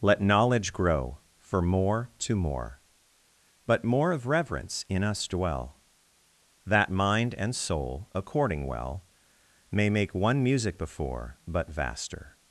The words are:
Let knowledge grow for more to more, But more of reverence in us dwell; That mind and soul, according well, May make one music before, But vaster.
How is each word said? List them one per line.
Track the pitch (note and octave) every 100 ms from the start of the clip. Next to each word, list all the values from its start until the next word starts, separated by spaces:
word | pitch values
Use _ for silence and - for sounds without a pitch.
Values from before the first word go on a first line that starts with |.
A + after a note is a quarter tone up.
Let | G2+ G#2
knowledge | G2 G#2 B2 A#2+ G2
grow | - F2+ D#2 B1+ C#2 _ _
for | - F#2+
more | F2 F#2+ F#2+ A2 A#2+ _
to | -
more, | G#2+ E2 C2 A1+ - _ _ _ _ _ _ _ _ -
But | A2+
more | A#2 B2 E3
of | D#3+
reverence | A#2+ D#3 D3+ D2 F2+ - -
in | F#2+
us | G#2 G2+ -
dwell; | F2+ F2+ C2+ B1 - _ _ _ _ _ _ _ _
That | - G#2 G2+
mind | F#2+ G2+ G#2+ A#2+
and | - G#2
soul, | B2+ - E2 B1+ C#2 G#2+
according | F#2+ - - C3+ D2+
well, | C2+ A#1 B1 F2 _ _ _ _ _ _ _
May | G2+ G#2
make | G#2 G2+
one | F#2 G#2 C#3
music | B2+ C3+ A2 -
before, | E2 - C#2+ B1 A#1 - -
But | E2+ D#2+
vaster. | D2+ C2 A1+ - - - _ _